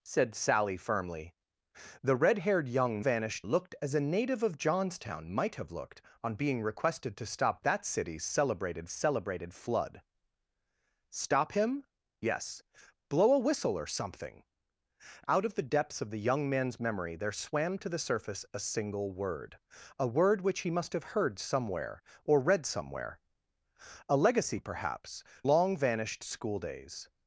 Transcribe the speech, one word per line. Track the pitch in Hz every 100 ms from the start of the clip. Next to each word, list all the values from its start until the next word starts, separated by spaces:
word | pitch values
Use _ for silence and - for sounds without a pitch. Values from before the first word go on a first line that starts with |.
said | - - 120
Sally | 104 - 113 104 92
firmly. | - 104 90 82 82 _ _ _ _ - - -
The | 127
red | 127 165 208
haired | 175 185 135
young | 123 127 107
vanished | 123 117 110 -
looked | 98 165 185 -
as | 143
a | 147
native | 143 180 247 247
of | 220 151
Johnstown | 156 180 190 - 113 80 80
might | 101 208 -
have | 80
looked | 85 65 - - _
on | 117
being | 104 147 127
requested | 107 - 165 - 120
to | - 120
stop | - 123 107
that | 139 190
city's | - - 87 80
celebrated | - - 139 92 92 85 82
celebrated | - 156 127 95 87 87
flood. | - - 113 67 - _ _ _ _ _ _ _ _ _ _ _
"Stop | - - 139 151
him?" | 202 220 277 - _ _ _
"Yes. | 110 92 - - _ - - _ _
Blow | 143 214
a | 277
whistle | 240 302 147 90
or | 76
something." | - 101 - 67 52 _ _ _ _ _ _ - - -
Out | 165
of | 147 -
the | 135
depths | 147 - -
of | 110
the | 107
young | 107 139 139
man's | 135 127 120
memory | 117 101 85 82
there | 104
swam | - - 151 165 190
to | 185
the | 165
surface | - 113 - 98 -
a | 101
single | - - 104 101 101
word | 92 98 76 57 - _ - - -
a | 131
word | 123 190 208
which | 185 185
he | 180
must | 170 -
have | 170
heard | - 214 160 98
somewhere | - 135 117 87 60 52 - -
or | - 147
read | 131 190
somewhere: | 135 - 69 67 57 - _ _ _ _ _ _ - - -
a | 139
legacy, | 190 240 - 101
perhaps, | - 90 85 57 - - - -
long | 131 156 185 185
vanished | 131 110 110 -
school | - - 110 101
days. | 85 67 67 - - _